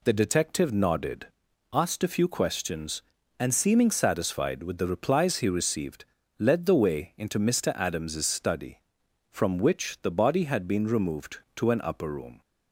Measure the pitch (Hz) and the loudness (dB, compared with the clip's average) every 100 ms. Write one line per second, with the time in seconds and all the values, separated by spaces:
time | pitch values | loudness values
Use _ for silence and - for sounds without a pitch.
0 | - 107 104 156 160 - 170 101 95 80 | 2 2 2 2 2 0 0 2 2 0
1 | 69 - - _ _ _ _ 135 170 - | -2 -8 -14 _ _ _ _ -2 0 -2
2 | 180 - 175 - 87 - - 80 78 - | -2 0 0 2 -2 -2 -6 -8 -6 -10
3 | _ _ _ _ 123 123 202 226 240 - | _ _ _ _ -2 0 4 4 4 4
4 | 107 85 - - 69 67 85 90 90 92 | 2 2 -4 -4 -4 -4 -8 -2 -2 -2
5 | - 139 180 - 110 90 - - 69 - | 0 2 2 0 0 0 -2 -4 -8 -12
6 | - _ _ _ 107 175 175 175 98 76 | -20 _ _ _ 2 2 4 4 4 2
7 | - - 104 107 107 120 - - 90 85 | -6 -10 -4 0 0 0 -2 -2 -2 -2
8 | 80 78 73 - - 80 69 - _ _ | -6 -4 -4 -2 -2 -4 -6 -16 _ _
9 | _ _ _ - 104 90 110 - - - | _ _ _ -2 0 2 2 0 -8 -6
10 | 101 87 117 175 151 127 90 101 107 117 | -4 2 2 2 -2 -4 -2 -2 0 0
11 | 90 78 - - _ - 117 117 82 - | 0 -4 -8 -18 _ -2 0 0 -2 -6
12 | 80 73 62 55 _ _ _ | -6 -8 -10 -18 _ _ _